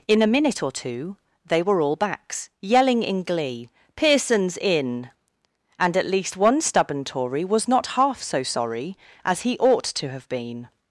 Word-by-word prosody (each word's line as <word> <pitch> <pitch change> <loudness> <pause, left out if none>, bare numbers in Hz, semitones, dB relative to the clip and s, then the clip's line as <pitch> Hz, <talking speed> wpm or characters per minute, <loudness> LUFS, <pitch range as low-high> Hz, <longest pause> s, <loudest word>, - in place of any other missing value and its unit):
In 215 0 +5
a 220 - +5
minute 270 +1 +2
or 135 - -2
two 130 +10 -8 0.3
they 165 0 +2
were 195 -1 +2
all 150 0 +1
backs, 210 +3 -5
yelling 250 +2 +4
in 190 -2 -2
glee, 135 -10 -5 0.3
"Pearson's 235 - +3
in!" 130 -9 -1 0.7
and 180 +1 +2
at 185 - +2
least 190 0 -2
one 225 +10 +4
stubborn 145 - +1
Tory 135 +3 -4
was 220 +4 0
not 255 0 +2
half 265 -1 +2
so - - -3
sorry 120 +9 -4 0.3
as 185 -1 0
he 245 +1 -2
ought 255 +1 +4
to 145 - -3
have 130 -1 -12
been. 120 -1 -8
185 Hz, 170 wpm, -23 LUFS, 135-220 Hz, 0.7 s, In